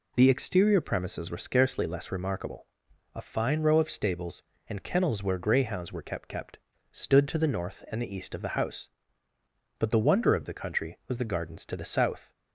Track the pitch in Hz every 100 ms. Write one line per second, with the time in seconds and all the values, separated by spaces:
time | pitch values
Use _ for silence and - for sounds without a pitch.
0 | _ - 131 131 - 185 214 202 - 98
1 | 90 - 87 87 - 123 131 - 85 85
2 | - 92 95 95 73 65 _ _ _ _
3 | _ - - - 117 156 156 156 156 -
4 | 104 87 87 - _ _ _ 104 - 180
5 | 175 104 98 92 104 127 117 101 85 87
6 | - - _ 85 - - _ _ _ -
7 | - 135 143 156 156 101 87 - - 113
8 | 117 98 - 90 101 - 117 - - _
9 | _ _ _ _ _ _ _ _ 110 110
10 | 117 202 208 92 - - 92 80 80 -
11 | - 123 113 87 82 82 - 92 87 -
12 | 120 - - _ _